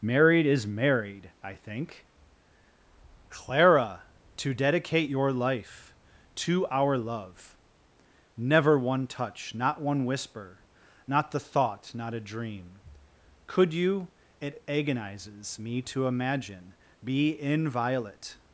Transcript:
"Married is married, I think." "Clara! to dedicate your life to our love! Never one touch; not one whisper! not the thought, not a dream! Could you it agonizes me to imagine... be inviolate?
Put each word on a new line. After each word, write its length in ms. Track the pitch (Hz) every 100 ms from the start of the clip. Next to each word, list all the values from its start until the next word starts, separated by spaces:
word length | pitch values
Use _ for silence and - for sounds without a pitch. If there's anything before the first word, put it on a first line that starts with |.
"Married 440 | 104 131 160 165 147
is 180 | 139
married, 640 | 104 104 139 127 101 98 92 _
I 100 | 98
think." 540 | 98 - 107 165 - _ _ - _ _ _ _ _ _ - - - -
"Clara! 760 | - - 135 180 151 113 90 - - - -
to 160 | 143
dedicate 580 | 120 139 170 - 165 147
your 220 | 135 139
life 640 | 127 123 127 - - - - _ - - -
to 300 | - 180 185
our 300 | 135 139 135
love! 600 | 113 117 95 87 - - _ _ _ _ _ _ _ -
Never 420 | 123 156 151 147
one 280 | 123 131 127
touch; 460 | - 117 - -
not 280 | 110 127 156
one 240 | 143 143 123
whisper! 580 | 131 - 110 95 92 _ _ - - -
not 260 | 143 147
the 80 | 143
thought, 520 | - 147 123 101 -
not 200 | 117 117
a 60 | 113
dream! 600 | 104 110 113 101 87 95 - - - _ - - -
Could 280 | - 185
you 340 | 160 180 196 175 _ _ _
it 240 | 143 147 -
agonizes 920 | 147 147 123 104 101 104 104 104 -
me 220 | 110 123
to 240 | 127 135 131
imagine... 680 | 123 127 139 110 95 90 - _ _
be 360 | 113 135 151 151
inviolate? 1000 | 143 156 156 120 120 131 104 82 - - _